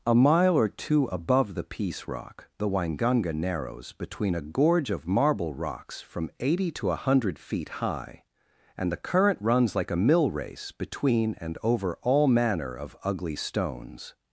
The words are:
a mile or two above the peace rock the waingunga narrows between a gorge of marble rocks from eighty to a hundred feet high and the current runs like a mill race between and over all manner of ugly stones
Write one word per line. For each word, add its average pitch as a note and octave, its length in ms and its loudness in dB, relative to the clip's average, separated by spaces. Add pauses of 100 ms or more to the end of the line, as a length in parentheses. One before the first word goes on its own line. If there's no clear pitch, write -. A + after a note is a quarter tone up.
a A#2+ 80 4
mile E3 420 6
or A2+ 100 4
two D3 380 0
above G#2 480 0
the E2 100 -4
peace - 440 -4
rock - 400 -10 (100)
the G#2 100 0
waingunga F#2+ 680 0
narrows D2+ 580 -4
between - 420 -4
a E2+ 80 -2
gorge C#3+ 500 0
of D#2 140 -4
marble G2+ 480 0
rocks C#2 460 -8
from - 400 -6
eighty C3+ 320 -2
to G2 200 -2
a E2 40 0
hundred A2+ 420 2
feet - 300 -6
high C#2 560 -6 (540)
and F2+ 160 0
the E2 40 -4
current G3 440 0
runs A#2+ 340 2
like F#2 160 -2
a F2 60 0
mill C3 340 4
race A#1+ 400 -8
between A2+ 680 0
and E2 220 -6
over G#2 380 0
all C#3+ 260 2
manner A2 460 2
of C#2 300 -10
ugly F2 320 -2
stones B1+ 800 -6 (180)